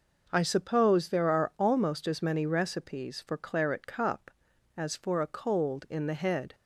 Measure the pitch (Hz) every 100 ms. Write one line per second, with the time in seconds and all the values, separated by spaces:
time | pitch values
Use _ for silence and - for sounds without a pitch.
0 | _ _ _ 175 170 190 - 233 226 185
1 | 165 180 165 160 156 - 202 262 175 151
2 | 165 160 165 156 151 165 180 170 - 135
3 | 127 127 - 156 - 165 156 135 - -
4 | 226 - - _ _ _ _ - 156 -
5 | - 175 156 - 240 196 147 135 - 156
6 | 147 151 185 165 131 -